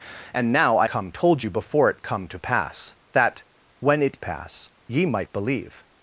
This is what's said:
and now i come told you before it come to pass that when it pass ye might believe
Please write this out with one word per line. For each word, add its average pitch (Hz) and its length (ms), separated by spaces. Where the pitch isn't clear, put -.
and 120 180
now 131 280
i 113 80
come 101 280
told 160 320
you 107 80
before 110 400
it - 100
come 95 280
to 92 100
pass - 560
that 120 300
when 147 220
it 139 160
pass 82 520
ye 147 200
might 107 260
believe 107 540